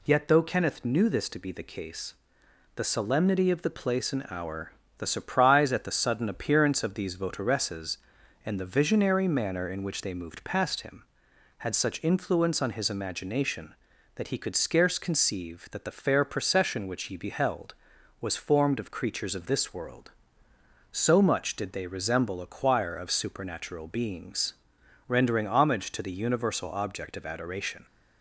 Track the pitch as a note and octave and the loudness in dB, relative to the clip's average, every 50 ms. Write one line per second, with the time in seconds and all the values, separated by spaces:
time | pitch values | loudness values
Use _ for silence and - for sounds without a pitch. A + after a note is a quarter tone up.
0 | _ - D3 D3 - - D#3 E3 E3 - - F3+ F3 D3 - - - A#2+ B2+ E3 | _ 4 2 2 6 6 6 6 6 4 2 2 2 2 0 -2 -2 2 4 4
1 | A3 A3+ D#3 A2 - - - F#2 F2+ F#2+ F2 - E2 - - G2 E2 D#2+ - - | 4 4 2 0 -2 -2 -8 -8 -8 -8 -8 -8 -10 -10 -8 -10 -10 -8 -10 -12
2 | - - - _ _ _ _ _ _ _ _ _ _ _ _ - B2 - - A#2 | -12 -12 -14 _ _ _ _ _ _ _ _ _ _ _ _ -4 -4 -2 -2 -2
3 | G#2 G#2 C3 D3+ F3+ F#3+ F#3+ F3+ F#3 F#3 F3+ E3+ - D#3+ - - - C3 B2 B2 | 0 2 2 4 4 4 4 4 4 2 2 0 -2 -6 -6 -2 -2 0 0 0
4 | B2 - - C3 B2+ - F#2 F2 F2 D#2+ D#2+ D#2+ D#2+ - - _ _ _ _ - | -2 -2 -4 -4 -4 -6 -8 -6 -6 -6 -6 -6 -8 -10 -14 _ _ _ _ -8
5 | - - - - - - - C#3 B2+ C3 C#3 C#3+ D3+ C3 B2+ G#2+ - - - - | -6 -4 -4 -4 -6 0 4 6 8 8 8 6 6 4 0 -2 -2 -4 -4 -2
6 | - B2+ A#2 A2 A#2+ G#2 F2+ - - - D3 D#3 D3+ C#3+ C3+ - - G#2+ G2 A2+ | 0 0 0 0 -2 -4 -4 -4 0 2 4 4 6 4 2 0 -2 -4 -4 -4
7 | G2+ F#2+ F2+ F#2 G2 F#2 - - G2 A2+ C3+ C#3 - - E2+ D#2+ D#2+ D#2+ - - | -4 -4 -4 -4 -6 -6 -4 -2 0 0 0 0 0 -4 -6 -8 -8 -8 -10 -10
8 | _ _ _ _ - - _ _ _ - G#2 F#2+ F#2 F#2 G2 C3+ D3+ D#3 A3 G#3+ | _ _ _ _ -20 -20 _ _ _ -6 -4 -4 -6 0 0 2 4 4 4 4
9 | G3+ G3 F#3+ F#3+ F#3+ F#3 D#3 C3 A2 G2 F#2 F2+ F2+ F2 F#2 G2 G2 G2 - - | 4 4 2 2 2 2 0 0 0 -2 -2 -2 -4 -4 -4 -4 -4 -4 -6 -6
10 | - G2+ F2+ F2+ F2 E2 - - - - - F#3+ F#3+ - - - - - - - | -6 -6 -6 -6 -8 -10 -12 -14 -10 -4 0 0 0 0 -4 -8 -8 -14 -16 -18
11 | - _ _ _ _ _ _ _ _ _ _ _ - A#2 G2+ - - A#2 - - | -20 _ _ _ _ _ _ _ _ _ _ _ -6 -4 -2 0 -2 -2 -2 -2
12 | - D#3+ F#3 F3+ - - F#3+ E3 E3+ E3+ D#3 - D3 A#2+ G#2+ A2+ G2+ - G#2 G2 | 0 2 2 0 2 0 2 2 2 2 0 0 -2 -2 -2 -4 -4 -2 -2 -2
13 | G2 F#2+ F2 - F#2 F#2 A2 C3+ C#3 - - F2+ D#2+ D2+ - _ _ _ _ _ | -4 -6 -6 -8 -6 -4 -2 -2 -2 -2 -4 -6 -10 -16 -18 _ _ _ _ _
14 | _ _ _ - G#2+ - C3 - - A2 F2+ - - - - D#3+ F3 F3 - - | _ _ _ -8 -6 -4 -4 -4 -4 -4 -2 -2 -2 2 4 4 4 4 2 -2
15 | - - E3 - - - - F#2+ F2 E2 E2+ F2+ - - - G2+ _ - - - | -2 -2 0 2 0 0 0 -4 -6 -8 -10 -14 -16 -12 -12 -8 _ -8 -10 -2
16 | - C#3 C3+ C#3 C#3+ - - D3 - - - F#3+ F#3+ - - B2 G2 F#2 F2+ - | 0 2 4 4 2 0 -2 -4 -2 2 2 2 2 0 -2 -4 -4 -4 -6 -8
17 | - - G2 F2+ - G2+ - - C#3+ A#2 E2+ D#2+ - - - _ _ _ - - | -8 -10 -8 -8 -8 -8 -2 0 0 0 0 -4 -12 -18 -20 _ _ _ -20 -20
18 | - _ _ _ - G#2+ - - - - D3 C#3+ C#3+ C#3+ C#3 A#2 G2+ - - - | -20 _ _ _ -4 -4 -4 -4 2 4 4 6 6 4 2 0 -4 -8 -6 -4
19 | - A2+ - - - F#2 E2 F#2 F2 - C#3 - - - - F2+ E2 D2+ - - | -4 -2 -2 -4 -6 -4 -4 -6 -2 -2 0 0 0 -4 -6 -10 -10 -10 -12 -16
20 | - - - _ _ _ _ _ _ _ _ _ _ _ _ _ _ _ - - | -20 -20 -20 _ _ _ _ _ _ _ _ _ _ _ _ _ _ _ -4 0
21 | - - D#3+ G3 G3+ F3+ B2 F2+ - - - - G#2 F#2 - G2 F#2 F2 F#2 F#2+ | 4 6 6 8 8 6 4 2 0 -6 -6 -6 -6 -6 -4 -6 -6 -4 -6 -4
22 | F#2+ A2 A#2+ B2+ B2+ G#2 F#2 F2+ F2+ - - - - C3+ B2+ A#2+ G2 E2+ E2+ E2 | 0 2 4 4 4 2 -2 -6 -8 -12 -8 0 2 2 4 4 2 -2 -4 -8
23 | F2+ F2+ - - - G2+ - - G2 F#2 E2+ E2 - - F2+ E2 D#2+ D#2+ - A#2 | -6 -4 -4 -4 -4 -4 -6 -8 -10 -8 -8 -10 -10 -10 -10 -10 -10 -6 -4 -4
24 | A#2+ A2 F#2 E2 E2+ F#2 - - - - - _ _ _ _ _ _ - - _ | -2 -2 -4 -8 -12 -10 -4 -4 -4 -4 -6 _ _ _ _ _ _ -20 -20 _
25 | _ - B2 B2 B2+ A#2+ A#2 A2 G#2+ G2 G#2+ B2+ D3+ D3+ B2+ G2 - - - - | _ 0 4 4 4 4 4 0 0 2 4 4 6 6 4 0 -2 -6 -8 -6
26 | F#2+ G2 F2+ F#2+ A2 A#2+ B2 A2+ A#2+ A2 - - - E2 E2+ G2 G2+ G2+ - - | -6 -6 -4 -2 0 0 0 0 0 -2 -2 -2 -6 -4 -4 -4 -4 -4 -6 -8
27 | - - - G2 E2 D#2 D#2+ E2 E2+ E2+ F#2 G2+ - - - - - _ _ _ | -10 -8 -10 -10 -8 -8 -10 -8 -8 -6 -6 -6 -6 -6 -8 -10 -18 _ _ _
28 | _ _ _ _ | _ _ _ _